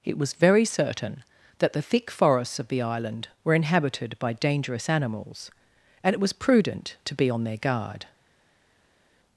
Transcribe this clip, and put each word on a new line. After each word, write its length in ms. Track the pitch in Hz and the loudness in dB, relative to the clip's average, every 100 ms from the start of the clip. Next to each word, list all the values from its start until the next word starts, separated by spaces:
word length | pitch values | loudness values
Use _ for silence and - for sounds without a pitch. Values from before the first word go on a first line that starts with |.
It 140 | - - | -6 -4
was 160 | 139 | -4
very 320 | - 170 208 | 4 6 6
certain 580 | 226 - 135 113 107 113 _ _ _ _ | 2 0 -2 -2 -8 -8 _ _ _ _
that 140 | 160 | 0
the 80 | 147 | 0
thick 280 | - 240 - | 0 -2 -2
forests 480 | - 170 127 123 - | 2 4 4 0 -8
of 120 | 117 | -6
the 120 | 127 | -4
island 460 | 117 117 113 113 113 _ | -2 -4 -6 -8 -12 _
were 100 | 160 | 0
inhabited 640 | 160 151 175 143 - 117 117 | 2 4 2 0 -4 -10 -4
by 160 | 123 | -6
dangerous 560 | 117 151 143 131 117 - | -2 0 0 -2 -6 -2
animals, 640 | 160 127 107 - - - _ _ _ _ _ | 0 -2 -6 -10 -16 -18 _ _ _ _ _
and 120 | 190 | -2
it 40 | 196 | 0
was 140 | 196 | -2
prudent 640 | - - 247 147 - - - | 0 4 4 4 -4 -12 -12
to 80 | - | -10
be 160 | 143 131 | 0 0
on 140 | 117 | 0
their 140 | 113 110 | -4 -2
guard. 500 | 139 123 104 101 - _ _ _ _ _ _ _ _ _ _ _ _ | -2 -2 -4 -10 -16 _ _ _ _ _ _ _ _ _ _ _ _